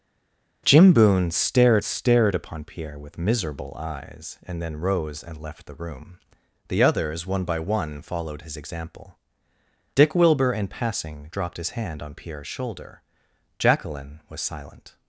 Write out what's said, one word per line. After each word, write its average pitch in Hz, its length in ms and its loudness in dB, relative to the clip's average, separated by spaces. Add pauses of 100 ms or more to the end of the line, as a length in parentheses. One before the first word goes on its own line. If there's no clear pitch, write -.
(640)
Jim 165 300 10
Boone 95 360 6
stared 120 540 2
stared 113 560 2
upon 80 300 -6
Pierre 73 340 -10
with 73 200 -14
miserable 82 600 -2
eyes, 78 640 -10
and 87 180 -8
then 82 140 -6
rose 80 480 -2
and 80 180 -12
left 78 260 -12
the 71 80 -14
room. 80 440 -10 (480)
The 95 160 0
others 85 420 0
one 95 200 -2
by 82 160 -2
one 82 420 -4
followed 80 400 -8
his 78 140 -12
example. 82 600 -12 (760)
Dick 156 220 6
Wilbur 139 360 4
in 101 140 -2
passing 78 640 -6
dropped 90 260 -4
his 85 140 -6
hand 82 320 -6
on 73 120 -10
Pierre's 76 340 -10
shoulder. - 540 -8 (580)
Jacqueline 76 680 0
was 78 120 -12
silent. 76 560 -12 (120)